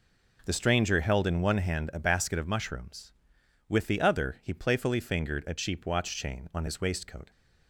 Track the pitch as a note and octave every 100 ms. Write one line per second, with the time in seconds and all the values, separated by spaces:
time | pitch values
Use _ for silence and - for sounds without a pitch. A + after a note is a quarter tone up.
0 | _ _ _ _ - D#2+ A#2+ A#2+ G#2 F2+
1 | E2 G#2 F#2 E2+ F#2+ G#2 F2 D#2+ D#2 D#2+
2 | E2+ F2+ - E2+ D#2+ G#2+ - B1+ C2 -
3 | - _ _ _ _ _ _ A3 - G3+
4 | F#3 B2+ C2+ - - - - B2 B2+ A#2+
5 | - F2+ D2+ D2 E2 E2+ - E2+ F2 F2
6 | - - C#2+ B1+ D2+ E2+ D#2+ - F#2 F2+
7 | - - - _ _ _